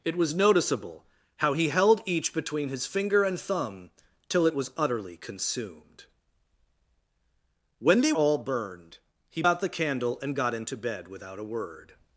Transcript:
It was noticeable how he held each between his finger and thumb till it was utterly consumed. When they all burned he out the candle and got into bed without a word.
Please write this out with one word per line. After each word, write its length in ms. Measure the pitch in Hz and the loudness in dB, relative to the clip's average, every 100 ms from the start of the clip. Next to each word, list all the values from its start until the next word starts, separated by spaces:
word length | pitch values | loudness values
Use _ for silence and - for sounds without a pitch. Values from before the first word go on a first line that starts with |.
It 140 | 165 175 | -4 0
was 160 | 160 | 0
noticeable 720 | 165 208 190 - 120 92 80 _ _ _ _ | 4 6 6 4 -2 -4 -14 _ _ _ _
how 160 | 151 | 0
he 160 | 143 160 | 2 2
held 320 | 151 202 220 | 4 6 4
each 280 | - 170 - | 2 -2 -2
between 360 | 160 151 151 143 | -4 -4 -4 -4
his 180 | 131 - | -6 -4
finger 360 | 196 202 202 | -4 0 2
and 160 | 196 185 | 2 -2
thumb 520 | - 185 120 95 90 _ _ _ _ | -2 -2 -2 -6 -18 _ _ _ _
till 180 | 180 165 | 2 4
it 80 | |
was 180 | 147 131 - | 2 -4 -2
utterly 400 | 147 117 95 85 | 0 0 -6 -12
consumed. 880 | - 98 - - 104 80 _ - - _ _ _ _ _ _ _ _ _ _ _ _ _ _ _ _ _ | -12 -8 -6 -6 -8 -12 _ -20 -20 _ _ _ _ _ _ _ _ _ _ _ _ _ _ _ _ _
When 200 | 123 202 | 4 6
they 120 | 302 | 4
all 220 | 294 147 147 | 4 4 2
burned 600 | 113 127 101 90 85 - _ _ _ | 0 -4 -4 -10 -18 -20 _ _ _
he 140 | 165 | 0
out 180 | 170 170 | 2 2
the 80 | 185 | -2
candle 500 | - 156 131 120 127 | -2 -2 0 -2 -2
and 140 | 139 139 | -4 -2
got 180 | 123 | -2
into 220 | 117 110 123 | -2 -6 -6
bed 320 | 117 101 90 | -6 -6 -10
without 320 | 92 95 95 | -14 -12 -12
a 40 | |
word. 500 | 107 113 92 78 - - _ | -8 -6 -8 -12 -20 -20 _